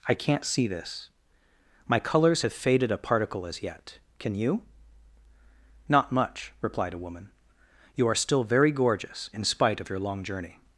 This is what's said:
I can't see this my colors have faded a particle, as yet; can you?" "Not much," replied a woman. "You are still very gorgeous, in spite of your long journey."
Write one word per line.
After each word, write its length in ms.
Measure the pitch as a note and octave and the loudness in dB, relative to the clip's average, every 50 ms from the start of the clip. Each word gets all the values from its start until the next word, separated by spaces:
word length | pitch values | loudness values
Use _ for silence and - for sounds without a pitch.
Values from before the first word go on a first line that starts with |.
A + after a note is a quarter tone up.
| _ | _
I 60 | - A#2+ | 0 0
can't 320 | - - - D3 C#3 - | 0 2 0 0 0 -2
see 220 | - - - B2 | -2 0 0 0
this 420 | G#2 F#2 E2 - - - - - - _ _ _ _ _ _ _ _ _ _ _ _ _ _ _ | 0 -2 -8 -10 -12 -14 -14 -16 -20 _ _ _ _ _ _ _ _ _ _ _ _ _ _ _
my 120 | - A#2+ A2+ | 0 0 0
colors 440 | - - - D#3+ D#3+ E3 E3 - | 0 2 2 4 6 6 4 2
have 120 | - A2 | 0 -2
faded 380 | - - - C3 C3 B2+ B2+ A2 | -4 0 2 2 4 4 4 2
a 80 | G#2 - | 0 -4
particle, 480 | - - A#2+ A2 A2 - - G2+ F2+ | 0 0 2 2 2 -2 -4 -8 -8
as 160 | F2 E2 - | -8 -8 -8
yet; 360 | - F2+ D#2+ - _ - - - _ _ _ _ | -8 -10 -10 -10 _ -20 -20 -20 _ _ _ _
can 160 | - A#2 G2+ | -6 -4 -2
you?" 280 | G2+ A2 B2+ F3+ A#3+ - - - - - - - - - - - - - - - _ _ - _ _ _ _ - - _ - | 0 0 0 0 0 -4 -12 -20 -20 -20 -20 -20 -20 -20 -20 -20 -20 -20 -20 -20 _ _ -20 _ _ _ _ -20 -20 _ 2
"Not 240 | D3 C#3+ - - | 2 2 2 2
much," 400 | B2 B2+ A#2+ - - - - - _ _ | 0 0 0 -2 -4 -14 -14 -14 _ _
replied 320 | - G#2+ - A#2 F#2+ F2+ | -6 -4 -2 -2 -4 -4
a 60 | F2+ F2 | -4 -8
woman. 320 | F2 F2 F2 F2 G2 - _ _ _ _ _ _ _ _ _ _ _ _ _ | -10 -10 -12 -14 -16 -20 _ _ _ _ _ _ _ _ _ _ _ _ _
"You 120 | - B2 A2+ | 0 2 2
are 60 | A2 | 2
still 300 | - - - D3 C3+ A#2+ | 0 0 2 2 0 2
very 260 | G#2 A#2+ C3 C#3+ D#3 | 4 4 6 6 4
gorgeous, 600 | D3 C3+ B2+ A#2+ A2 F#2+ - - - - - - | 4 2 2 2 2 0 -4 -12 -12 -14 -14 -10
in 100 | - G#2+ | -8 -4
spite 380 | G#2 - - - C3 A2+ G#2 - | -4 -4 0 2 2 2 2 -2
of 80 | F#2+ - | -6 -6
your 100 | G2 F#2+ | -6 -4
long 240 | G2 G2+ G2 G2 | -4 -4 -4 -6
journey." 360 | F#2 G2 G2 F#2+ F2+ D#2+ - _ _ _ _ | -6 -6 -6 -8 -8 -10 -14 _ _ _ _